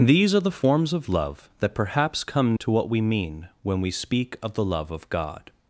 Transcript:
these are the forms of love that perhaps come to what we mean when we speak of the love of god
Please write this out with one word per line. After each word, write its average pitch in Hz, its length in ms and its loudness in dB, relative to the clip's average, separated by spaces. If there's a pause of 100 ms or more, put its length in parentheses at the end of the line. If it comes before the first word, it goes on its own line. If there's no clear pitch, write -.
these 175 320 6
are 202 60 4
the 190 100 0
forms 151 440 2
of 160 160 -4
love 76 380 -2 (120)
that 104 160 -2
perhaps 143 480 -2
come 123 360 0
to - 120 -2
what 110 200 2
we 117 100 0
mean 90 480 -2 (140)
when 95 180 0
we 92 100 0
speak - 520 -4
of 107 100 -6
the 110 100 -2
love 82 280 -2
of 80 180 -10
god 80 420 -6 (180)